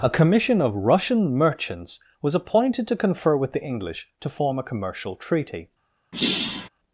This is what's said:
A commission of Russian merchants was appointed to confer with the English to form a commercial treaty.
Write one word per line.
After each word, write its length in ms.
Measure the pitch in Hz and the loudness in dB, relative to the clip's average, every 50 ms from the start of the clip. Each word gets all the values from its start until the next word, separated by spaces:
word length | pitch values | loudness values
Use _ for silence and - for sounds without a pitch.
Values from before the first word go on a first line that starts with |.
| - | 0
A 60 | 123 | 2
commission 520 | - - 160 165 196 233 - - 247 196 | 4 4 6 6 6 4 4 4 4 4
of 120 | 147 117 101 | 4 2 0
Russian 540 | 101 95 110 147 185 - - 254 226 202 151 123 | 0 4 4 4 4 4 2 2 2 2 2 2
merchants 640 | 131 156 160 - - - - 95 85 85 - - - _ _ _ _ - | 2 2 2 2 -2 -8 -8 -8 -10 -8 -10 -10 -10 _ _ _ _ -2
was 100 | 147 156 | -2 -2
appointed 540 | 180 - - - 220 247 262 240 - 226 | -2 -2 2 2 2 2 2 0 -2 -2
to 80 | - 240 | -2 -2
confer 420 | - - 196 170 - - 160 151 | 0 0 0 0 2 2 2 2
with 160 | 135 135 131 - | 2 0 -2 -4
the 80 | - | -6
English 480 | - 147 127 110 95 85 82 - - _ _ _ | -6 -6 -8 -6 -6 -8 -8 -10 -14 _ _ _
to 80 | - 143 | -10 -10
form 280 | - - 151 139 131 | -6 -2 -4 -2 -2
a 60 | 131 123 | -4 -6
commercial 520 | - 127 104 98 92 90 - - 101 95 | -6 -6 -6 -6 -6 -8 -8 -10 -10 -10
treaty. 540 | _ - - 170 160 139 - - 85 82 _ _ _ _ _ _ _ _ _ - - - - - - - - - - - - _ _ _ _ | _ -4 -2 -2 -2 -2 -4 -10 -12 -12 _ _ _ _ _ _ _ _ _ -4 -2 0 0 0 -2 -2 -4 -6 -8 -12 -14 _ _ _ _